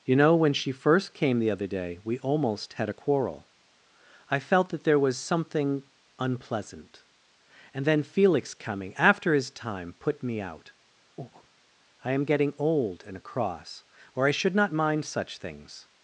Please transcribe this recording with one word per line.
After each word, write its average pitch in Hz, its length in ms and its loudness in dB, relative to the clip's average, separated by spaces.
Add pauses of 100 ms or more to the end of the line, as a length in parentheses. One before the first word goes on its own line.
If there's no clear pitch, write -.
You 127 120 2
know, 147 200 6
when 156 180 4
she - 180 -4
first 156 420 2
came 127 260 0
the 110 120 2
other 101 160 -2
day 90 360 -6
we 113 160 -4
almost 135 540 -2
had 110 160 -4
a 104 100 -6
quarrel." 127 520 -2 (800)
"I 139 100 0
felt 185 300 2
that 156 140 -8
there 151 160 4
was 131 180 2
something 143 680 -2 (340)
unpleasant." 120 880 -6 (680)
"And 135 100 -6
then 151 200 2
Felix 180 500 2
coming 98 400 -8
after 170 400 4
his 131 160 0
time 92 500 -10
put 147 240 -4
me 117 160 -4
out. 87 320 -12 (1300)
I 127 60 -2
am 135 140 0
getting 143 340 0
old 143 480 -2
and 95 160 -12
cross, 90 600 -6 (320)
or 131 100 2
I 143 60 2
should 185 240 -2
not 202 180 0
mind 156 320 0
such - 320 -8
things." 76 540 -16 (140)